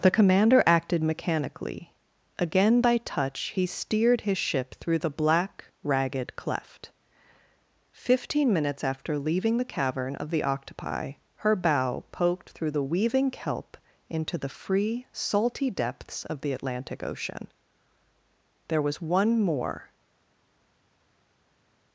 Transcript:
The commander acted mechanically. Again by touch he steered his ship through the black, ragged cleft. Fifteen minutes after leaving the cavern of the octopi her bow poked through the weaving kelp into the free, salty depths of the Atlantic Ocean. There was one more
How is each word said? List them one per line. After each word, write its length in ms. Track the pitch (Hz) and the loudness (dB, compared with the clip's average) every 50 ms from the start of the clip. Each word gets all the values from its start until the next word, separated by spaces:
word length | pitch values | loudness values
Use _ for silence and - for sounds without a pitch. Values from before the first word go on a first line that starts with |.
The 100 | - 185 | 4 4
commander 520 | - - 208 185 185 190 214 226 254 254 - | 4 6 6 6 6 6 6 6 6 6 6
acted 380 | - 170 165 - - 180 160 156 | 6 4 4 2 0 -2 0 0
mechanically. 880 | 156 160 - - 175 165 156 143 - _ - - - - - 170 _ _ _ _ _ _ _ _ _ _ - | 0 -2 -2 -2 -2 0 0 -2 -4 _ -8 -8 -8 -8 -8 -12 _ _ _ _ _ _ _ _ _ _ -4
Again 420 | 175 160 - 185 196 220 233 247 | -4 0 2 2 4 4 4 4
by 160 | 233 240 240 | 4 2 2
touch 560 | 233 - - - - 135 139 - - - - | 0 -2 -4 -2 -2 -2 -2 -4 -8 -10 -4
he 140 | - 190 185 | -2 -2 -2
steered 540 | 175 - - - _ 214 214 226 240 247 220 | -2 -2 -10 -4 _ 0 2 4 4 4 2
his 160 | - 202 196 | 2 -2 -2
ship 400 | - - - - 135 123 _ - _ | -2 -2 -2 -2 -2 -2 _ -10 _
through 200 | - 170 165 160 | -2 -2 0 0
the 120 | - 160 | 0 -2
black, 540 | 139 - 151 156 160 170 185 196 _ - - - _ _ | -2 0 2 2 4 2 0 -2 _ -18 -20 -20 _ _
ragged 540 | - 147 139 135 135 131 - 131 123 - _ | -2 0 0 0 0 0 -2 -4 -6 -6 _
cleft. 540 | - - 160 131 - - - - - - - _ _ _ _ _ _ _ _ _ _ _ _ _ _ _ _ _ _ _ _ | -8 -4 -4 -4 -4 -6 -12 -20 -20 -20 -20 _ _ _ _ _ _ _ _ _ _ _ _ _ _ _ _ _ _ _ _
Fifteen 640 | _ - - - 254 254 - - - 294 294 254 | _ -10 2 2 2 2 2 -2 0 2 2 4
minutes 320 | 202 165 147 143 139 - - | 4 4 2 0 -2 -2 -2
after 340 | 135 135 - _ - 151 147 | -2 -2 -2 _ -4 -4 -2
leaving 380 | 139 156 165 185 185 226 233 | 0 0 0 2 2 0 0
the 80 | 233 254 | 0 -2
cavern 500 | 254 - - 139 131 131 135 127 131 139 | -4 -2 -2 -2 0 0 -2 -4 -4 -4
of 160 | - - 151 | -6 -4 -2
the 120 | 170 156 | -2 -2
octopi 680 | 139 139 135 139 - - - - - - - - - 139 139 _ _ _ _ _ | 0 0 -2 -2 -6 -14 -14 -8 -6 -6 -4 -4 -6 -6 -10 _ _ _ _ _
her 140 | - 208 220 | 0 0 0
bow 480 | 185 175 170 151 135 131 127 127 139 - _ | 2 2 0 2 2 0 0 -2 -4 -8 _
poked 400 | - - 175 175 180 185 - - | -4 0 0 0 0 -2 -8 -20
through 200 | - - 160 156 | -8 -4 -4 -2
the 120 | 143 147 | 0 0
weaving 480 | 139 135 160 185 214 233 269 262 277 269 | 0 0 0 0 0 2 2 2 0 0
kelp 480 | - - - 156 123 - - _ - - _ _ _ _ _ _ | -2 -4 -4 -4 -4 -4 -6 _ -20 -20 _ _ _ _ _ _
into 280 | 160 160 160 - - | -4 -4 -2 -2 -4
the 120 | 143 - 135 | -4 -4 -6
free, 560 | - - - - 190 196 208 214 226 247 254 _ | -8 -10 -4 0 0 0 2 0 -2 -4 -8 _
salty 580 | - - - - - 202 220 247 - - 277 262 | -10 -8 -4 0 0 2 2 0 0 -2 -4 -2
depths 560 | 190 - 120 120 - _ - - - - - | 0 -2 -2 -2 -4 _ -14 -14 -12 -12 -8
of 160 | - 156 139 | -8 -8 -4
the 100 | - 143 | -2 -4
Atlantic 500 | 131 - - 135 123 123 131 - 127 120 | -4 -2 -4 -4 -4 -4 -6 -8 -8 -6
Ocean. 460 | - 67 151 - - - - - - - _ _ _ _ _ _ _ _ _ _ _ _ _ _ _ _ _ _ _ _ _ _ _ | -6 -6 -6 -6 -8 -8 -8 -10 -12 -14 _ _ _ _ _ _ _ _ _ _ _ _ _ _ _ _ _ _ _ _ _ _ _
There 140 | - 160 156 | -2 0 0
was 180 | 147 147 147 - | 0 0 -2 -4
one 400 | 175 156 175 190 202 226 233 226 | -4 0 2 2 2 2 2 2
more 520 | 208 185 156 127 - 82 - - - _ _ _ _ _ _ _ _ _ _ _ _ _ _ _ _ _ _ _ _ _ _ _ _ _ _ _ _ _ _ _ _ _ _ _ _ _ _ _ _ _ | 2 2 0 0 -2 -4 -6 -8 -12 _ _ _ _ _ _ _ _ _ _ _ _ _ _ _ _ _ _ _ _ _ _ _ _ _ _ _ _ _ _ _ _ _ _ _ _ _ _ _ _ _